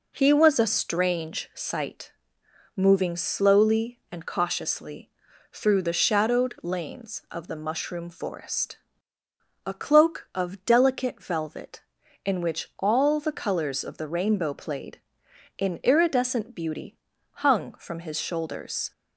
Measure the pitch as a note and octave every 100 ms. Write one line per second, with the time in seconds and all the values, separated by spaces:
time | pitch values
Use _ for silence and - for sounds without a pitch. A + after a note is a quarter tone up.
0 | _ - C4+ D4 D#4+ C#4+ A3+ - - E3+
1 | F3+ F3 D#3+ D3+ - - - E3 D3 -
2 | - _ _ _ _ _ _ - F#3+ F#3+
3 | F3+ E3+ - - G3 G3+ G#3+ A3 A#3 -
4 | _ F3 - - F3 - D#3+ - D#3 D3+
5 | - _ _ _ _ - G#3+ G3 E3+ E3+
6 | - G#3 A3 A#3+ B3+ - F3 F3+ D#3+ E2
7 | - - _ E3+ F3+ D#3 D#3 E3 - F3
8 | E3+ - - - - - - - _ _
9 | _ _ _ _ _ _ - G3 - D4+
10 | E4 E4 - - F3+ F#3+ - A#3+ C4 C4
11 | B3+ - - E3 D#3 - - - _ _
12 | _ _ - F#3 E3+ D#3 - - G3+ A#3+
13 | C#4+ D4+ D4+ D4 G#3+ F#3 D3+ C3 - -
14 | D3+ E3+ G3+ G3+ D#3 C#3+ - C#3 - -
15 | _ _ _ - - - F#3+ E3+ - D4
16 | E4+ C4+ B3 A#3+ G#3+ - D#3+ D3+ C#3+ _
17 | _ _ _ - C#4+ A3 D3 - - E3+
18 | E3 D3+ - E3 D#3+ D#2+ - - - _
19 | _